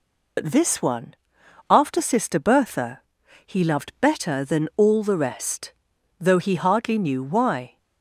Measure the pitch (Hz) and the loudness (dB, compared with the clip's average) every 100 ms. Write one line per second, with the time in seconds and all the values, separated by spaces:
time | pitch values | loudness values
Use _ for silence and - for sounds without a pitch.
0 | _ _ _ - 156 247 339 - 151 120 | _ _ _ -10 0 0 0 -2 -2 -4
1 | 117 _ _ _ _ - _ 220 294 - | -8 _ _ _ _ -20 _ 4 4 -2
2 | - 247 - 170 202 269 240 - 120 127 | -2 -2 0 -2 2 2 2 -4 -6 -8
3 | _ _ _ - _ 190 165 147 - _ | _ _ _ -20 _ -2 0 -2 -6 _
4 | 277 311 - 135 139 160 156 - 214 214 | 0 0 -4 -4 -2 -2 -2 2 2 2
5 | 208 185 131 - - - - _ _ _ | 0 -2 -2 -4 -10 -10 -12 _ _ _
6 | _ _ 175 180 196 170 180 214 - 220 | _ _ 2 2 2 -2 0 0 0 -2
7 | 170 131 135 202 254 139 127 _ _ _ | -2 -4 -2 0 0 -2 -8 _ _ _